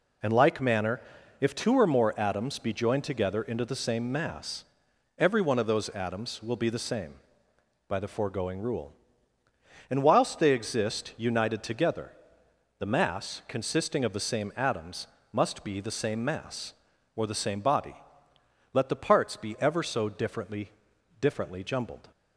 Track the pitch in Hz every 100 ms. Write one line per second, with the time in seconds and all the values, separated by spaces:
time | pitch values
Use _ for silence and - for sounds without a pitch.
0 | _ _ 113 113 151 165 131 110 110 123
1 | - - - _ 135 - 208 269 202 131
2 | 107 - 104 101 123 - 117 104 117 135
3 | 139 123 95 104 - 117 120 131 - 117
4 | 120 139 165 78 - - - _ _ _
5 | _ - 175 220 160 123 110 110 - 101
6 | 92 90 120 - 110 117 117 113 - 120
7 | 78 69 _ _ _ _ _ _ _ 98
8 | 101 - 101 95 92 92 113 101 73 -
9 | _ _ _ _ _ _ _ - - 135
10 | 139 208 262 - 156 127 107 120 104 -
11 | - - 117 117 110 107 - 113 165 -
12 | 67 - - _ _ _ _ _ 101 131
13 | 180 92 - - - 120 - 160 - 156
14 | 117 98 - 117 101 117 135 95 82 -
15 | - _ _ 113 160 - 107 98 104 -
16 | 110 110 123 151 - - - _ _ _
17 | _ - 107 107 113 101 113 139 85 -
18 | - - _ _ _ _ _ 131 - 143
19 | - 202 - - 110 107 139 165 156 117
20 | 107 101 113 - 101 104 101 _ _ _
21 | _ _ 143 - 85 92 95 131 117 65
22 | - _ _